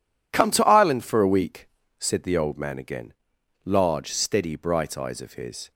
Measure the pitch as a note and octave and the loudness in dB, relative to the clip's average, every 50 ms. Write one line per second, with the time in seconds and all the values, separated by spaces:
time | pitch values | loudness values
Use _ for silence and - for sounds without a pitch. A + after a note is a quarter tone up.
0 | _ _ _ _ _ _ - - A3+ A3 - - A3+ - G#3+ G#3+ G#3 E3 C3+ A#2+ | _ _ _ _ _ _ 0 2 2 2 2 2 4 6 6 6 6 4 2 -2
1 | - - - A2+ G2+ F#2+ G2 F#2+ F2+ D#2+ - - - _ _ _ _ _ _ _ | -2 0 2 2 4 4 4 2 0 -2 -8 -18 -20 _ _ _ _ _ _ _
2 | - - G#2+ F#2+ - F#2 F2 E2+ D#2 D2+ C#2 C#2+ C#2+ C#2+ C#2 C2 B1+ - C#2 B1 | -4 -4 -4 -4 -2 -2 0 0 0 -2 -4 -6 -8 -8 -8 -10 -10 -10 -10 -10
3 | A#1 G#1+ _ _ _ _ _ _ _ _ _ _ _ F2+ G2 G2 F#2 E2+ D#2 C#2+ | -10 -14 _ _ _ _ _ _ _ _ _ _ _ 0 2 4 4 4 2 -2
4 | - - - - - - - G#2 F2 E2 D#2 D2+ - E2+ F2 E2 D#2 C#2 - - | -4 -6 -6 -6 -4 0 0 -2 -2 -2 -8 -6 -2 0 0 0 0 -4 -6 -8
5 | C2+ B1 B1 B1 B1+ - - - B1 A#1+ - - - - _ | -8 -8 -8 -10 -14 -14 -12 -12 -12 -12 -12 -14 -18 -18 _